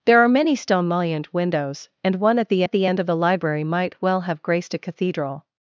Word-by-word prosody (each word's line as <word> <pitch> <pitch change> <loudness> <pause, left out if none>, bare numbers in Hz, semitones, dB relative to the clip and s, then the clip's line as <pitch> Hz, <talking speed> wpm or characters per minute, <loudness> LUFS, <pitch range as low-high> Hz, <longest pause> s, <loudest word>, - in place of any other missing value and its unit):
There 235 0 +8
are 235 0 +7
many 290 +4 +4
stone 190 -7 0
mullioned 170 -3 -2
windows, 155 -5 -3
and 190 0 +1
one 220 +5 +3
at 225 - -2
the 190 -2 +2
at 180 - 0
the 195 -2 +2
end 185 +1 +1
of 185 - -4
the 170 -2 0
library 165 -3 0
might 175 +2 -3
well 185 0 +1
have 170 -3 -5
graced 175 +1 -2
a 165 - -3
cathedral. 160 -5 -5
180 Hz, 235 wpm, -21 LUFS, 165-190 Hz, -, There